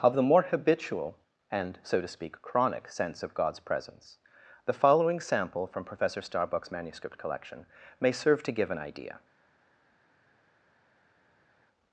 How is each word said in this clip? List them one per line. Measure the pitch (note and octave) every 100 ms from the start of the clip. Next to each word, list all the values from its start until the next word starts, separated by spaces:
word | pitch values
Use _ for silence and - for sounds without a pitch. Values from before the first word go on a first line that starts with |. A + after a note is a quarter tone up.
Of | B2
the | C3+
more | C3 F3
habitual | F3+ D3+ C#3 D#3+ - F#2+ D2+ - _ _ _
and | G2+ F2+ F2+
so | - G2
to | F2+
speak | - E2 -
chronic | - B2 B2 C2 -
sense | - F2 -
of | F2+
God's | - D#2+ D#2
presence | - C#2+ - - - - _ - - -
the | -
following | A#2+ C#3 D#3 E3 F3
sample | - A#2 F2+ F2 F#2
from | G2
Professor | F#2 G2+ F#2+ G2+
Starbuck's | - F#2 F2 E2+ -
manuscript | F2+ E2+ - - -
collection | E2 C#2 - C2 - - - -
may | C3
serve | B2+ D3+ C#3+
to | -
give | A2 F#2+
an | E2+
idea. | D2 D2 B1 - _ _ _ _ _ _ _ _ _ _ _ _ _ _ _ _ _ _ _ _ _ _ _ _ _ _ _